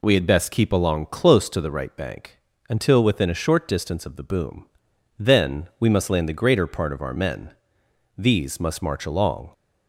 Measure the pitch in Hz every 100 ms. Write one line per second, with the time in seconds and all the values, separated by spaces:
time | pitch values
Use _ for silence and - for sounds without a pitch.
0 | 107 98 87 95 - - 107 92 85 78
1 | 76 - 175 117 - - 78 71 65 -
2 | 67 - - _ _ _ _ 113 - 127
3 | 110 - 92 85 - 165 - 92 - 87
4 | - 69 69 95 67 - - _ _ _
5 | _ - 104 131 71 71 85 _ 113 101
6 | - 90 80 78 120 120 80 - 78 69
7 | 67 65 92 52 - _ _ _ _ _
8 | _ - 113 104 67 - 82 - 82 71
9 | - 80 101 60 78 _ _ _